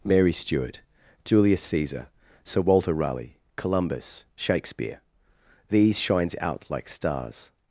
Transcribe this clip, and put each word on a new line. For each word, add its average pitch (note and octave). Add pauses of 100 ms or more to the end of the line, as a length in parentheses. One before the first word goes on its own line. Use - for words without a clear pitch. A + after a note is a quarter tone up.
Mary F#2+
Stuart, C2+ (420)
Julius G2+
Caesar, C#2 (340)
Sir -
Walter F#2
Raleigh, C2 (180)
Columbus, F2+ (100)
Shakespeare. - (680)
These G#2+
shines F2
out E2
like -
stars. C2 (200)